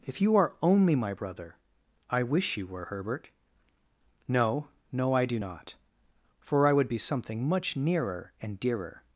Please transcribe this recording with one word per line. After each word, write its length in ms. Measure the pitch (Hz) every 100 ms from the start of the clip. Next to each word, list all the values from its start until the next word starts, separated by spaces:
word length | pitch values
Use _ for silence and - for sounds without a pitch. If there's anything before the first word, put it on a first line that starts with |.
"If 140 | - -
you 160 | 202
are 200 | 214 165 -
only 340 | 170 196 190
my 180 | 143 107
brother! 460 | 98 98 90 82 - _ _ _ _ _
I 140 | 123
wish 340 | 123 156 - -
you 100 | 92
were, 180 | 92
Herbert." 440 | 87 101 98 139 - _ _ _ _ _ _ _ _ _ -
"No, 420 | 123 113 131 - _ _
no, 220 | 127 131
I 120 | 131
do 140 | 127 117
not; 380 | 98 82 - - _ _ _ _ _ _
for 280 | - 143 143
I 60 |
would 160 | 143 123
be 100 | 117
something 480 | - 135 - 113 135
much 300 | 180 - 135
nearer 560 | 147 175 113 90 - _
and 180 | 107 98
dearer. 440 | 123 117 82 - _